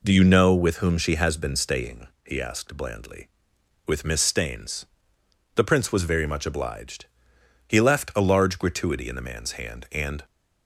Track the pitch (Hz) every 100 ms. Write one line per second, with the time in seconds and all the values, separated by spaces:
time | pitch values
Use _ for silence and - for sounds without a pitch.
0 | 98 95 92 92 92 92 85 - 90 85
1 | - 78 85 80 73 69 - 65 60 58
2 | 58 _ - 67 60 - - 71 65 55
3 | 57 50 - _ _ _ _ _ - 78
4 | 78 78 - - 76 57 53 - - _
5 | _ _ _ _ _ - 104 147 117 104
6 | 85 80 76 73 69 67 62 55 57 -
7 | - _ _ _ _ _ _ 110 123 143
8 | - - 95 95 95 - 90 - 90 67
9 | 60 62 62 57 60 - 57 58 - 76
10 | 71 71 - _ _ _